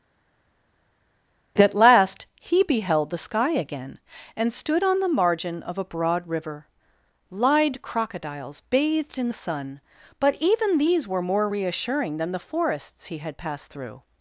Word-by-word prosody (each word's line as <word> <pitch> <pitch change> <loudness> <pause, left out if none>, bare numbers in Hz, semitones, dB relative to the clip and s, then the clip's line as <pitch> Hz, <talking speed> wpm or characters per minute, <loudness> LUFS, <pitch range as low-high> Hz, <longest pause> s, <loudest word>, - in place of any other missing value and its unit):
At 200 0 +7
last, 205 -3 +7
he 360 +3 +3
beheld 185 - 0
the 175 - -5
sky 225 - -1
again, 145 - -5 0.4
and 230 +1 -1
stood 320 +8 -1
on 380 0 +3
the 380 -1 0
margin 175 - 0
of 175 +2 -8
a 195 - -3
broad 170 0 -2
river; 155 -2 -7 0.6
lied 265 +6 +2
crocodiles 150 - -6
bathed 300 +3 0
in 250 -2 -2
the 240 - -2
sun, 140 -9 -7 0.4
but 280 0 +2
even 400 0 +2
these 325 +1 +2
were 185 -2 -3
more 200 +4 0
reassuring 205 - -2
than 160 +2 -3
the 185 - -4
forests 320 - -4
he 165 - -8
had 155 -2 -10
passed 150 -4 -8
through. 130 -6 -12
195 Hz, 150 wpm, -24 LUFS, -, 0.6 s, At